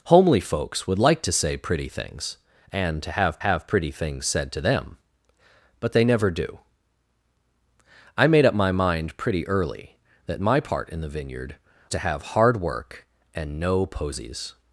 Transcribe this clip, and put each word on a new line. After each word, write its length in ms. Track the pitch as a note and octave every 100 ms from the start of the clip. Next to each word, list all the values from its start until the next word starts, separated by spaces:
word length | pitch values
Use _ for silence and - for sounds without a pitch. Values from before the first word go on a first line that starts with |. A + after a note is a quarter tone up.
Homely 340 | - E3+ F#3 A2
folks 480 | - D2+ C#2 - -
would 100 | F#2+
like 240 | C3 D#3+
to 100 | -
say 260 | - D#2 C#2+
pretty 300 | - D#2+ C#2
things, 500 | - - - - - _ _ _
and 320 | G2 F2+ D#2
to 80 | F2+
have 300 | G#2 F#2 -
have 300 | G#2 E2 -
pretty 240 | G#2 D#2
things 340 | - D#2+ C2+ -
said 260 | E2 C#2
to 100 | -
them, 360 | D#2+ C3 - - _ _ _ _ _ _ _ _
but 140 | A#2
they 100 | A#2
never 260 | A#2+ A#2 G#2
do. 300 | E2+ - - _ _ _ _ _ _ _ _ _ _ _ _ _ - - -
I 100 | C#3+
made 180 | D#3 C3
up 80 |
my 200 | G2+ F#2+
mind 420 | F#2 F#2 E2 D#2+ -
pretty 320 | - F2+ -
early 480 | G2 D#2+ G1+ - _ _ _ -
that 160 | -
my 180 | G2+ C#3
part 300 | - D2+ -
in 100 | E2
the 100 | D#2
vineyard 460 | D2+ C2+ B1+ C2 - _ _ _
to 80 | -
have 360 | F2+ D2 -
hard 260 | A2+ A#2 A2
work 460 | E2+ A#1 - - _ _ _
and 240 | E2+ D2+ D2
no 280 | F2 F#2+ F#2+
posies." 680 | - D2 C2+ A1+ - - _ _